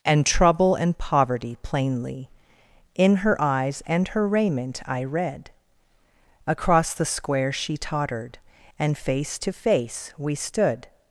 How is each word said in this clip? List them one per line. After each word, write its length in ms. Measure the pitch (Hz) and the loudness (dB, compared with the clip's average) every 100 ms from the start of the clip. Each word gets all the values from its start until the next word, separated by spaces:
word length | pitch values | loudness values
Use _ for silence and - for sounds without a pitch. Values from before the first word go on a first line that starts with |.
And 220 | - 151 | 4 2
trouble 500 | 143 - 175 165 185 | 4 6 4 6 2
and 220 | 185 170 165 | 4 0 -2
poverty 600 | - 147 123 123 120 117 | 0 2 2 0 -6 -10
plainly 680 | - 143 135 127 127 131 131 - _ _ _ _ _ | -4 -2 0 -2 -6 -10 -14 -20 _ _ _ _ _
In 220 | - 190 202 | 2 4 4
her 220 | 214 - | 2 2
eyes 420 | 147 131 135 139 | 2 2 -2 -4
and 240 | - 165 185 | -2 0 0
her 180 | 214 208 | 0 0
raiment 540 | 214 214 135 127 - | 2 2 0 -4 -10
I 180 | - 127 | -6 -6
read. 480 | 131 156 175 143 - _ _ _ _ _ _ _ _ _ - | -4 -4 -4 -6 -18 _ _ _ _ _ _ _ _ _ -4
Across 480 | 156 - 165 160 | -2 4 4 4
the 100 | - | -4
square 460 | 160 - - 135 135 | -4 -4 -2 -2 -2
she 260 | 139 - 151 | -4 -6 -6
tottered, 640 | - 151 143 117 120 - - _ - _ | -4 -4 -4 -6 -10 -18 -20 _ -20 _
And 180 | 151 147 | -2 0
face 400 | - 135 151 - | -2 -2 -4 -6
to 140 | - | -8
face 580 | - 233 175 117 - - - | -4 2 2 0 -10 -14 -8
we 180 | 147 | -6
stood. 520 | 147 - - 185 120 - _ _ | -4 -6 0 0 0 -10 _ _